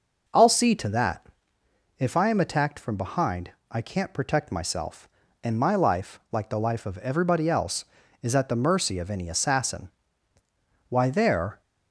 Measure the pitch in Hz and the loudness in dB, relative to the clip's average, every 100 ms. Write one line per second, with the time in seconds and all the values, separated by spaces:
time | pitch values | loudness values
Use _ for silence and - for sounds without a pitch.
0 | _ _ _ 180 226 - 240 220 107 110 | _ _ _ 6 6 6 2 2 0 0
1 | 110 - - _ _ _ _ _ _ _ | 0 -4 -14 _ _ _ _ _ _ _
2 | 127 165 214 214 156 156 143 - - 101 | 0 2 2 2 0 0 -2 -4 -8 -6
3 | 98 - 147 90 85 _ _ 113 - 190 | -4 -2 -2 -4 -8 _ _ -6 -4 -4
4 | 190 - 127 151 - 92 87 87 80 - | -4 -6 -2 -2 -2 -6 -4 -6 -6 -10
5 | - _ _ _ 117 110 147 202 139 90 | -20 _ _ _ -4 0 2 2 2 2
6 | 95 - _ 113 104 107 110 117 104 92 | -4 -16 _ -6 -4 -2 -2 -4 -6 -8
7 | 113 147 180 170 160 143 85 - - _ | -4 -2 0 0 2 0 -2 -6 -10 _
8 | _ _ 120 139 135 117 139 185 - 92 | _ _ 0 0 2 0 2 2 0 -4
9 | 87 101 85 82 - 135 120 - 92 _ | -4 -6 -4 -2 0 0 0 -8 -14 _
10 | _ _ _ _ _ _ _ _ _ 123 | _ _ _ _ _ _ _ _ _ 2
11 | 127 170 226 95 92 - _ _ _ | 2 2 2 2 -2 -8 _ _ _